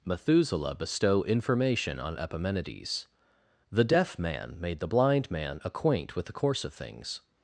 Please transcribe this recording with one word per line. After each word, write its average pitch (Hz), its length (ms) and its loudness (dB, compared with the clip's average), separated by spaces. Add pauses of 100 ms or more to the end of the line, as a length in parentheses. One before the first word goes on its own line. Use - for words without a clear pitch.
Methuselah 90 720 2
bestow 98 480 2
information 120 760 0
on 78 180 -4
Epimenides. 82 880 -4 (640)
The 110 120 4
deaf 117 340 2
man 76 420 -4
made 85 200 -4
the 90 80 -4
blind 131 440 2
man 76 340 -4
acquaint - 520 0
with 87 100 -4
the - 60 -12
course 139 320 -2
of - 100 -8
things. - 460 -12 (240)